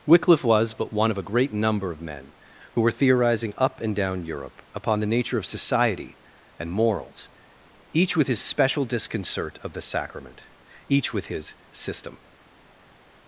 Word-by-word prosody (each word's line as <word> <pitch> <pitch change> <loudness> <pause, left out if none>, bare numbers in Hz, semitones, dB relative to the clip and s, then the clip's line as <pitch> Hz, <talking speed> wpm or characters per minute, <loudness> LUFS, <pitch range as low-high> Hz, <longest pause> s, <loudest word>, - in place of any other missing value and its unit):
Wycliffe 170 0 +6
was 115 -1 +3
but 110 - -6
one 110 +1 +2
of 105 - -6
a 100 - -4
great 120 +8 0
number 105 -3 -1
of 80 -1 -13
men 75 -4 -12 0.4
who 115 - +1
were 115 0 +1
theorizing 120 -5 +2
up 130 0 0
and 110 -2 -3
down 95 -3 -3
Europe 70 -5 -10
upon 110 -1 -1
the 105 - -1
nature 115 +3 -1
of - - -3
society - - +1 0.4
and 85 +2 -7
morals, 110 +2 -2 0.6
each 180 +2 +2
with 150 - +3
his 125 -5 +3
special 140 +1 +5
disconcert 115 -5 -3
of - - -10
the - - -8
Sacrament; - - -4 0.5
each 140 -1 +1
with - - -4
his 75 - -4 0.2
"system." - - -2
110 Hz, 165 wpm, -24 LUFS, 100-130 Hz, 0.6 s, Wycliffe